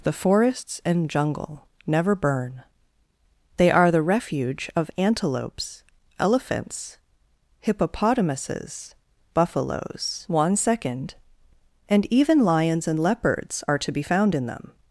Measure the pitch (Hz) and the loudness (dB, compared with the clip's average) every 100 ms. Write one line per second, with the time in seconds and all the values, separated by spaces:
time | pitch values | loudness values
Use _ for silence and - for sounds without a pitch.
0 | - - 185 202 247 254 - - 170 175 | -4 0 2 4 4 0 -12 -8 -2 0
1 | 156 147 147 143 - - _ _ - 156 | 0 0 0 -2 -8 -14 _ _ -2 0
2 | 175 196 143 135 127 127 - _ _ _ | 0 0 0 0 -6 -12 -20 _ _ _
3 | _ _ _ _ _ - 175 - 175 165 | _ _ _ _ _ 4 4 6 4 4
4 | 156 214 - 151 123 147 - - 156 - | 2 0 -2 -4 -4 -4 -4 -4 -4 -2
5 | 196 226 175 123 120 - - - _ _ | 0 0 0 -2 -6 -10 -12 -14 _ _
6 | _ - 180 254 - - - - - - | _ -2 0 0 0 -6 -6 -12 -14 -20
7 | _ _ _ _ _ _ - 208 170 - | _ _ _ _ _ _ -6 -2 -2 0
8 | 214 254 175 135 - - - - - _ | 0 2 0 -2 -6 -10 -10 -14 -16 _
9 | _ _ _ - 175 143 131 - - - | _ _ _ 0 0 0 -4 -6 -8 -10
10 | - - - 160 160 202 - 226 135 123 | -10 -10 -2 0 2 2 0 0 -2 -6
11 | - - _ _ _ _ _ _ _ 208 | -10 -14 _ _ _ _ _ _ _ 2
12 | 202 240 294 320 208 160 160 165 160 160 | 4 2 4 4 4 4 2 0 -2 0
13 | 165 233 147 104 - - - 143 - 143 | 0 0 0 -2 -4 -8 -2 -2 -2 -6
14 | 143 180 214 156 120 - - _ _ | -2 2 2 0 -4 -8 -16 _ _